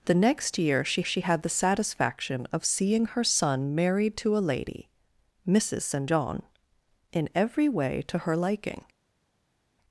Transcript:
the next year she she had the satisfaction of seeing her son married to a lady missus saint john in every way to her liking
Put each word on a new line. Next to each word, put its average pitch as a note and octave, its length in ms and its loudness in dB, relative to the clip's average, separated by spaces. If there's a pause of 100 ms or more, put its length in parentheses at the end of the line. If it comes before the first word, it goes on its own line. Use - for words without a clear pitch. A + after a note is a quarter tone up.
the F3 100 4
next A3+ 420 2
year D3 260 2
she - 200 -2
she - 200 -4
had E3+ 220 0
the F3 120 -4
satisfaction C#3 960 -2
of - 140 -4
seeing G#3+ 400 2
her A#3+ 180 -4
son C#3+ 500 0
married F#3+ 440 0
to G#3+ 200 0
a G3+ 60 2
lady - 460 -4 (560)
missus G3 400 2
saint C#3 240 -4
john D#3 340 0 (720)
in D#3+ 200 0
every A#3 360 2
way C#3+ 380 -2
to F3 120 -4
her E3 160 0
liking F#3+ 480 -4 (1080)